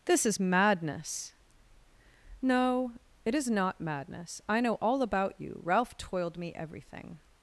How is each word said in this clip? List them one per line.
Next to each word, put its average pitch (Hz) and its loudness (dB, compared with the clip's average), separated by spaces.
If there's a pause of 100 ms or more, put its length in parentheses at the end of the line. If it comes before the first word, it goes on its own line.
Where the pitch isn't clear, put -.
'This 359 4
is 208 2
madness.' 185 2 (1080)
'No, 254 2 (300)
it 226 0
is 277 0
not 196 0
madness. 160 -8
I 220 2
know 233 2
all 262 2
about 196 0
you, - -10
Ralph 208 2
toiled 170 -4
me 175 -8
everything.' - -12 (240)